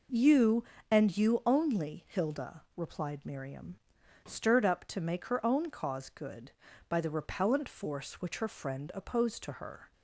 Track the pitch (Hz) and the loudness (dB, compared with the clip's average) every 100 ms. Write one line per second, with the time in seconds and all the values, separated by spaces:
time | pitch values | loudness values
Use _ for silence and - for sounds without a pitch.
0 | _ 240 269 294 226 226 - - _ 214 | _ 4 6 8 6 4 -2 -20 _ 6
1 | 214 185 214 233 - 277 320 214 151 160 | 6 4 2 4 4 2 2 0 -2 -8
2 | _ - 156 147 127 160 _ - 160 - | _ -2 -2 -4 -8 -12 _ -8 -8 -6
3 | 147 147 147 139 135 139 170 180 _ _ | -6 -6 -10 -10 -10 -12 -14 -16 _ _
4 | _ - - - 220 247 208 175 - - | _ -20 -16 -4 2 4 4 0 -4 -6
5 | 165 175 - 247 233 269 339 - 147 135 | -4 -4 -4 -2 0 0 -2 -6 -6 -6
6 | - - 147 113 117 _ - - _ 170 | -10 -12 -12 -12 -16 _ -20 -20 _ -2
7 | 160 156 - - 202 277 269 - 151 143 | 0 -4 -6 -2 0 0 -4 -8 -6 -6
8 | - - 175 - 226 - 143 135 147 190 | -10 -10 -8 -4 -6 -6 -6 -6 -8 -10
9 | - 233 240 - - 131 101 - - _ | -4 0 0 -2 -12 -10 -12 -12 -20 _